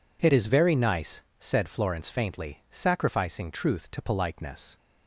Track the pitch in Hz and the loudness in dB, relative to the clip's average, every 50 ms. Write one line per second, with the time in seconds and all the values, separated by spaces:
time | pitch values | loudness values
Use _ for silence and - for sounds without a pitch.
0 | _ _ _ _ - 165 147 123 98 107 127 143 170 180 160 131 120 110 92 82 | _ _ _ _ 4 6 6 6 4 4 4 4 6 4 4 4 2 2 0 0
1 | 78 - - - _ _ _ _ - - - 117 95 - - - 107 95 87 82 | -2 -4 -6 -6 _ _ _ _ -4 0 0 0 0 0 -2 -2 0 0 0 -2
2 | 80 - - 127 113 95 - - 82 73 71 _ _ _ - - - 180 180 - | -6 -4 -2 -2 -2 -2 -4 -6 -10 -10 -10 _ _ _ -10 -2 0 0 0 2
3 | - 131 - 107 92 85 - - 90 82 - - - 156 107 82 - - - - | 0 0 0 0 -2 -2 -4 -6 -8 -8 -8 -2 0 0 0 0 -4 -10 -10 -8
4 | - - 107 95 90 87 - - 80 71 67 - - - - _ _ _ _ _ | -4 -2 0 0 0 -2 -4 -8 -10 -10 -8 -8 -8 -8 -8 _ _ _ _ _
5 | _ | _